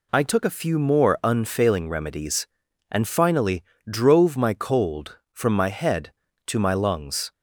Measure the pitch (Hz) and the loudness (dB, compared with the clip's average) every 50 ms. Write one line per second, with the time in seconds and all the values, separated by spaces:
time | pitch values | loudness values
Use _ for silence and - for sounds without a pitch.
0 | _ _ - 135 147 - - 226 - 190 - - - 165 160 151 147 139 143 147 | _ _ -2 0 0 0 0 0 0 -2 -6 -4 -4 -2 0 0 2 2 4 4
1 | 135 104 90 - - 113 117 117 110 - - - 120 117 104 90 82 80 82 80 | 4 4 4 2 0 0 0 0 -2 -4 0 2 2 2 2 0 -2 -4 -6 -6
2 | 78 76 71 76 76 76 - - - _ _ _ _ _ _ _ _ _ - 107 | -6 -6 -8 -8 -8 -6 -6 -6 -8 _ _ _ _ _ _ _ _ _ -2 -2
3 | 113 - - 165 170 175 170 151 110 98 92 85 _ _ _ _ _ 107 107 110 | -2 -2 0 2 2 2 2 0 0 0 -2 -4 _ _ _ _ _ -10 -4 2
4 | 120 135 151 170 175 175 139 127 123 113 104 _ - - 135 127 104 82 76 76 | 6 6 6 6 6 2 2 0 -2 -2 -2 _ -4 -2 0 0 0 -2 -4 -8
5 | 76 - - _ _ _ _ - - 117 107 101 95 98 98 - 165 160 104 82 | -12 -14 -20 _ _ _ _ -4 -2 0 2 2 0 -2 -4 -4 -2 -2 -2 -2
6 | 76 - _ _ _ _ _ _ _ - - 113 101 92 95 95 104 101 90 78 | -6 -10 _ _ _ _ _ _ _ -6 -4 0 0 0 0 0 0 -2 -2 -4
7 | 73 71 - - - - _ _ | -8 -10 -8 -8 -10 -10 _ _